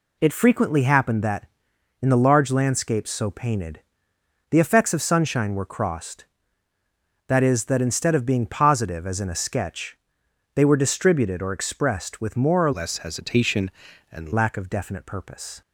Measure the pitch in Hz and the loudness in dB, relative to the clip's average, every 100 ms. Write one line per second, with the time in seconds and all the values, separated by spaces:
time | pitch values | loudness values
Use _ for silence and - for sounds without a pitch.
0 | _ _ 156 - 240 233 220 147 127 143 | _ _ 0 4 4 4 2 2 4 2
1 | 127 113 107 101 - _ _ _ _ _ | 2 0 0 -4 -8 _ _ _ _ _
2 | 127 123 127 147 131 131 135 131 - 110 | 2 4 6 4 4 0 0 -2 -2 -4
3 | - - 107 - 120 107 82 76 _ _ | -4 -6 -6 -4 -4 -4 -6 -12 _ _
4 | _ _ _ _ _ 156 160 226 220 160 | _ _ _ _ _ 2 4 2 2 -4
5 | - 170 160 131 104 98 92 - 101 82 | 0 0 0 -2 -2 -4 -8 -4 -4 -4
6 | - - _ _ _ _ _ _ _ _ | -12 -18 _ _ _ _ _ _ _ _
7 | _ _ _ 135 131 123 - 131 127 - | _ _ _ 2 4 2 0 0 0 0
8 | 170 156 120 127 113 - 147 135 104 85 | 0 0 0 0 -2 2 2 4 -2 -4
9 | 92 92 98 82 - 131 87 - - _ | -6 -4 -4 -4 -4 -4 -6 -8 -14 _
10 | _ _ _ _ _ - 143 143 135 - | _ _ _ _ _ 2 4 4 2 2
11 | 185 160 104 90 95 95 - - 143 95 | 2 2 0 -2 -6 -6 -8 -2 -2 -2
12 | - - 107 120 139 180 160 95 85 - | -8 -8 -6 0 0 2 0 -2 -6 -8
13 | 82 - - 120 120 107 95 _ - - | -10 -10 -2 0 0 -2 -4 _ -20 -20
14 | _ - 80 110 110 - 92 104 - 95 | _ -14 -6 -2 -2 -4 -8 -8 -6 -12
15 | - 95 - - - - _ | -10 -12 -12 -18 -16 -18 _